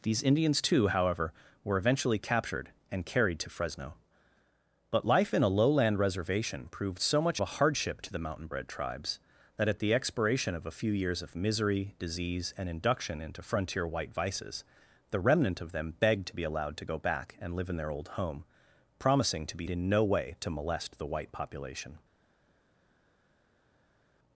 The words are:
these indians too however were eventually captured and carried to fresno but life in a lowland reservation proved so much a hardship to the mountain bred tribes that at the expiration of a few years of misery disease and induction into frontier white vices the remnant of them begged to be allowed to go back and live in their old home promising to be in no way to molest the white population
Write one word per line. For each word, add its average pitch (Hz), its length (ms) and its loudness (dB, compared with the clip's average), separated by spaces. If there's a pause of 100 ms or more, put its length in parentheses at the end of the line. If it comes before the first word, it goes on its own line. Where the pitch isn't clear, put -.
these 110 200 2
indians 147 380 4
too 123 260 4
however 87 460 2 (300)
were 101 140 0
eventually 120 400 2
captured 98 540 -2 (180)
and 95 160 -4
carried 98 340 2
to - 100 -6
fresno 73 460 -6 (920)
but - 160 2
life 156 280 4
in 180 100 4
a 107 40 6
lowland 110 520 4
reservation 95 720 0
proved 95 300 -4
so - 220 4
much 170 200 0
a - 180 -2
hardship 143 420 2
to - 120 -12
the 82 60 -4
mountain 80 280 -6
bred 67 200 -6
tribes 65 520 -6 (380)
that 107 120 2
at 104 100 -2
the 107 140 2
expiration 117 600 0
of 82 120 -8
a 80 60 -6
few 110 180 -2
years 90 320 0
of 80 140 -12
misery 101 600 0
disease 87 580 -4
and 92 120 -4
induction 85 520 -2
into 82 220 -10
frontier 95 440 -2
white 80 260 -4
vices - 520 -4 (460)
the 98 100 0
remnant 117 400 4
of 82 120 -8
them 80 260 -4
begged 110 280 2
to - 80 -12
be 87 80 -4
allowed 78 320 -2
to 90 120 -10
go 82 120 -4
back 78 440 -4
and 87 160 -6
live 90 120 -4
in 90 80 -2
their 78 140 -4
old 76 200 -6
home 80 340 -6 (540)
promising 131 460 2
to - 120 -10
be 85 120 -6
in 90 200 0
no 104 160 4
way 85 340 0
to - 100 -6
molest 78 480 -4
the 78 100 -6
white 76 260 -6
population 69 640 -10 (2250)